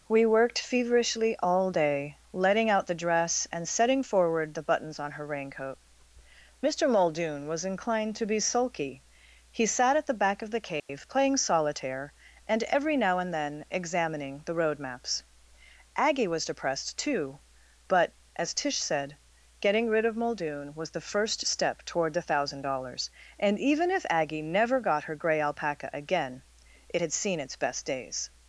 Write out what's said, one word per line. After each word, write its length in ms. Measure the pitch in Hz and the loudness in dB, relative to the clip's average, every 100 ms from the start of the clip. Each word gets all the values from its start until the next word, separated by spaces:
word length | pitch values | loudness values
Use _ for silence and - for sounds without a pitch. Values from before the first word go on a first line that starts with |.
| _ | _
We 160 | 220 | 4
worked 320 | 226 220 233 - | 6 6 4 2
feverishly 800 | - 247 240 240 226 226 226 - | 0 0 4 2 2 0 0 2
all 260 | 180 185 190 | 2 2 2
day, 480 | 180 147 143 147 - - | 2 2 2 -4 -12 -10
letting 380 | 185 185 208 226 | 0 4 4 4
out 160 | 196 - | 2 2
the 80 | |
dress 520 | 170 170 165 170 - - | -2 2 2 2 -2 -4
and 160 | 170 170 | -6 -4
setting 340 | - 240 269 | 2 4 2
forward 540 | 254 196 170 165 156 | 2 2 4 2 -2
the 100 | 151 | -6
buttons 340 | 151 165 156 151 | 0 0 0 -8
on 140 | 147 | -8
her 160 | 147 147 | -8 -8
raincoat. 500 | 147 139 135 135 - _ - - - - - - _ | -6 -8 -8 -10 -10 _ -20 -20 -20 -20 -20 -20 _
Mister 260 | 277 302 302 | -2 2 4
Muldoon 600 | 220 175 156 165 143 147 | 6 4 2 -4 -4 -4
was 160 | 160 185 | -4 -4
inclined 500 | 190 - 220 220 214 | -4 -2 -2 -2 -4
to 100 | 220 | -2
be 140 | 214 | 0
sulky. 640 | - 240 247 - 139 127 - - - - - | 0 0 0 -2 -8 -8 -20 -20 -20 -20 -14
He 140 | - 214 | -2 0
sat 320 | - 254 302 | 4 4 4
at 80 | 294 | 0
the 80 | |
back 280 | 220 196 202 | 0 0 0
of 100 | 220 | -4
the 100 | 226 | -6
cave, 440 | - 160 - 143 - | -4 -8 -6 -14 -2
playing 260 | 262 269 269 | 2 2 2
solitaire 760 | - 165 151 147 131 131 143 - - - - | 2 2 2 -2 -6 -6 -8 -14 -20 -16 -2
and 160 | 220 | -2
every 320 | 226 285 302 294 | 2 0 2 2
now 240 | 196 180 | 2 2
and 140 | 180 | 0
then 320 | 160 147 147 147 | -4 -4 -6 -6
examining 720 | 185 170 175 165 156 139 143 156 | -6 -2 -2 -2 -2 -8 -8 -6
the 80 | |
road 260 | 165 160 143 | 0 0 0
maps. 420 | 135 123 - - - - - - - - - - | -8 -10 -6 -8 -8 -20 -20 -20 -20 -20 -8 0
Aggie 340 | 269 269 196 | 2 2 0
was 140 | 165 - | 0 -4
depressed 520 | 147 143 135 - - | -4 -2 -4 -6 -6
too. 420 | 294 233 139 143 - - - - - | -2 -2 -2 -8 -20 -20 -20 -20 2
But, 240 | 185 165 _ - - | 2 2 _ -14 -6
as 160 | 170 | -4
Tish 240 | - 285 - | -2 -2 -2
said, 400 | - 151 139 147 _ _ _ - | -2 -2 -4 -12 _ _ _ -2
getting 300 | 202 214 233 | 2 2 2
rid 160 | 220 226 | 2 2
of 100 | 220 | 0
Muldoon 600 | 233 226 160 143 143 156 | -2 -2 -4 -6 -10 -8
was 160 | 160 | -8
the 160 | 165 - | -8 -2
first 380 | 208 214 - - | -2 0 -2 -4
step 380 | - 160 - | 0 -2 -2
toward 300 | - 175 160 | -4 -2 0
the 80 | 160 | -2
thousand 400 | 160 147 143 139 | 0 0 0 -4
dollars, 500 | 139 135 127 127 - - - - | -4 -4 -6 -8 -10 -12 -20 -2
and 180 | 208 208 | 0 2
even 320 | 269 302 359 | 2 2 2
if 160 | 381 - | 0 2
Aggie 320 | 165 151 156 | 2 2 -2
never 360 | 156 180 233 262 | -2 0 2 2
got 260 | 214 151 | 2 0
her 100 | 156 | -2
gray 260 | 156 170 156 | -4 0 2
alpaca 480 | 147 147 151 147 - | 0 -2 -4 -4 -8
again 520 | 147 147 185 135 127 - - - - - | -10 -2 -2 -2 -8 -18 -20 -20 -20 -4
it 140 | 175 | -2
had 140 | 165 | -2
seen 260 | - 208 170 | -2 -2 -4
its 160 | 131 | -6
best 300 | - 131 - | -4 -4 -4
days. 460 | - 131 92 - - - | -6 -6 -6 -10 -10 -14